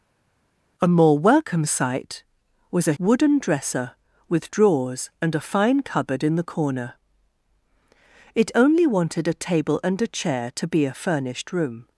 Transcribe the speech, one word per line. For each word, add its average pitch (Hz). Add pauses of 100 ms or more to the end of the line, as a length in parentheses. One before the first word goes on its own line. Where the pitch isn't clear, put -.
(800)
A 180
more 165
welcome 175
sight - (480)
was 180
a 156
wooden 254
dresser 139 (360)
with 160
drawers 131 (100)
and 165
a 160
fine 226
cupboard 143
in 156
the 170
corner. 127 (1400)
It 220
only 311
wanted 175
a 165
table 160
and 185
a -
chair 127
to -
be 160
a 131
furnished 135
room. 123 (100)